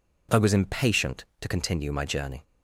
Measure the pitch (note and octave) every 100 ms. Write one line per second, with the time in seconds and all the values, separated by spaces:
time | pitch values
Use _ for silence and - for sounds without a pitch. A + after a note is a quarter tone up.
0 | _ _ - A2+ G#2 G2+ F#2+ - B2+ -
1 | C#2 B1+ - _ - F2+ - E2+ C#2+ C#2+
2 | C#2+ C#2+ C#2 C2 _ _